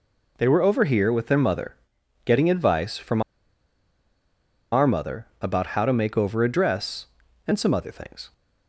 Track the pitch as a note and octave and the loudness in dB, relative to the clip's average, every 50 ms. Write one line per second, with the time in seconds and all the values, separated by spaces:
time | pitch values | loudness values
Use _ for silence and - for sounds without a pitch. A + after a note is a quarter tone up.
0 | _ _ _ _ _ _ _ - A#2+ B2+ C#3+ F3 E3 G3 G#3+ C#4 G#3+ D3 B2+ G#2 | _ _ _ _ _ _ _ 0 2 2 4 4 4 2 2 2 0 2 2 2
1 | G2 G#2+ A#2+ A#2 A2+ - C#3 D3 C3+ G2+ F2 D#2+ - - - _ _ _ _ _ | 2 2 0 0 0 0 2 2 2 2 0 -2 -6 -12 -14 _ _ _ _ _
2 | _ _ _ _ _ - A#2 B2 D3+ F3 F3+ F#3 D3 G2+ E2+ D#2 E2+ A2 - - | _ _ _ _ _ 0 2 2 4 2 0 2 2 0 0 0 -2 -6 -10 -14
3 | - - A#2+ A2 A2 _ _ _ _ _ _ _ _ _ _ _ _ _ _ _ | -6 -4 -2 -2 -2 _ _ _ _ _ _ _ _ _ _ _ _ _ _ _
4 | _ _ _ _ _ _ _ _ _ _ _ _ _ _ A#2 B2+ D3 C#3 G2+ D#2+ | _ _ _ _ _ _ _ _ _ _ _ _ _ _ 0 2 2 2 2 0
5 | C#2+ C#2 B1+ - - _ _ _ - G2 F#2+ F#2 F#2 - - G#2 G#2+ B2+ C3 A#2 | -2 -6 -10 -10 -12 _ _ _ -6 -4 -2 -2 -4 -2 -2 -2 0 0 0 0
6 | G#2+ A2 - A2+ G#2 F#2+ G#2+ A2+ A#2 A#2+ A#2+ E3+ F#3+ D3 F#2+ G2+ - - - - | 0 0 0 0 -2 0 0 0 0 0 0 0 0 0 -2 -4 -6 -10 -12 -14
7 | - _ _ _ _ _ _ _ _ - G#3 - - G3+ B2+ F2+ - - - - | -18 _ _ _ _ _ _ _ _ -4 -4 -2 0 0 0 0 -4 -8 -14 -14
8 | - - - - - - _ _ _ _ _ _ _ | -18 -18 -16 -20 -20 -20 _ _ _ _ _ _ _